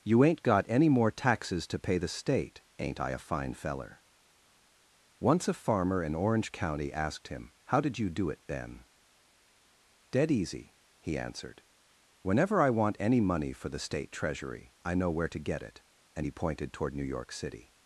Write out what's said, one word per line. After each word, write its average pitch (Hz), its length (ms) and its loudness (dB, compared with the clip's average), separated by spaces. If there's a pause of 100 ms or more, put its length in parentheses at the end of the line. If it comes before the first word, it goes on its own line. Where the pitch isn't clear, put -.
You 113 200 8
ain't 160 180 6
got 104 260 4
any 143 220 6
more 117 220 6
taxes 104 560 0
to - 100 -4
pay 90 220 0
the 85 100 0
State. - 540 -4 (160)
Ain't 71 240 -4
I 65 80 -2
a 64 80 -4
fine 67 340 -4
feller?" 67 500 -8 (1160)
Once 143 260 2
a 202 60 0
farmer 95 500 0
in 78 140 -2
Orange 110 380 0
County 76 360 -4
asked 78 380 -6
him: 60 240 -12 (140)
"How 135 160 2
did 139 160 -4
you 107 100 -2
do 82 220 -2
it, 58 180 -8
Ben?" 60 380 -8 (1200)
"Dead 160 220 2
easy," 78 420 -2 (280)
he 78 160 -4
answered. 62 460 -10 (580)
"Whenever 165 400 2
I 139 80 6
want 107 280 2
any 117 220 4
money 82 320 2
for - 160 -10
the 71 120 -6
State - 300 -6
Treasury, 67 640 -6 (140)
I 87 80 -2
know 90 180 2
where 80 160 0
to - 120 -6
get 76 220 -4
it," 55 200 -16 (340)
and 78 100 -4
he 71 80 -2
pointed 76 420 -4
toward 69 200 -4
New 69 160 -4
York 64 220 -8
City. - 420 -12 (120)